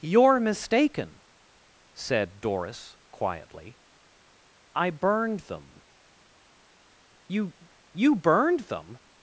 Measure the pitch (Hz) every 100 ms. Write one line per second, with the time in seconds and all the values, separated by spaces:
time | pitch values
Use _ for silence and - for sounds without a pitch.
0 | 151 214 262 262 220 202 - 233 294 -
1 | 85 - _ _ _ _ _ _ _ -
2 | - 120 95 101 113 95 87 117 - -
3 | _ - 101 85 - 80 87 - _ _
4 | _ _ _ _ _ _ _ 151 175 151
5 | 190 214 226 208 - 80 69 - _ _
6 | _ _ _ _ _ _ _ _ _ _
7 | _ _ - 202 196 - - _ _ 165
8 | 269 233 165 170 311 349 196 82 80 120
9 | _ _